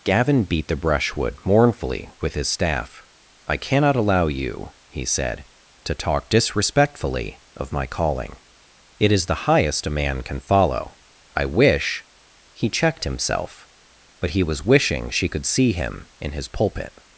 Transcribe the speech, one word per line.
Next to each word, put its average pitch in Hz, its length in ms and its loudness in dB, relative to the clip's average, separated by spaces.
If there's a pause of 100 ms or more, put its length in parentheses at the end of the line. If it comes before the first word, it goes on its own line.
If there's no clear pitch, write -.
Gavin 123 420 2
beat 82 220 -2
the 82 80 0
brushwood 71 680 -2
mournfully 101 640 2 (120)
with 80 120 -4
his 71 160 -4
staff." - 560 -4 (420)
I 73 80 0
cannot 143 400 2
allow 101 300 4
you," 67 460 -4 (160)
he 65 180 -8
said," 60 400 -4 (380)
to - 100 -4
talk - 340 -2
disrespectfully 87 1120 0 (160)
of - 160 -8
my 69 140 -2
calling. 69 520 -4 (640)
It 104 120 4
is 98 160 2
the - 180 -2
highest 120 400 2
a 73 120 -2
man 69 260 -2
can 69 160 -8
follow. 90 580 0 (380)
I 73 100 0
wish" 85 580 2 (480)
He - 160 -4
checked - 360 -2
himself; - 640 -6 (520)
but 82 120 -4
he 90 100 2
was 78 240 -2
wishing 78 460 2
she - 180 -2
could 71 160 -6
see 131 260 2
him 64 380 -6 (120)
in 76 100 -6
his 71 160 -8
pulpit. - 500 -4 (200)